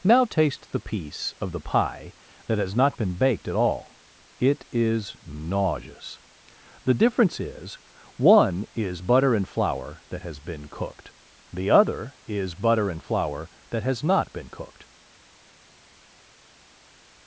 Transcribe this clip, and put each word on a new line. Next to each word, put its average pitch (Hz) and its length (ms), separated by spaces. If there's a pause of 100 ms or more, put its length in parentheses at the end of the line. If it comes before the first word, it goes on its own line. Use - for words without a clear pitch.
Now 240 220
taste - 460
the 127 80
piece - 600
of 95 120
the 80 100
pie 101 540 (320)
that 113 100
has 98 180
not 135 220
been 95 160
baked 110 340
at 87 80
all. 104 440 (400)
It 139 320
is 113 440 (120)
nauseous. 78 920 (640)
The 131 100
difference 214 440
is 82 380 (400)
one 120 560
is 90 300
butter 123 340
and 101 120
flour 73 640
that 90 120
has 78 160
been 76 280
cooked, - 440 (420)
the 95 180
other 123 440 (120)
is 98 280
butter 107 340
and 82 140
flour 80 480 (200)
that 113 120
has 131 220
not 170 260
been 71 160
cooked. - 400 (2500)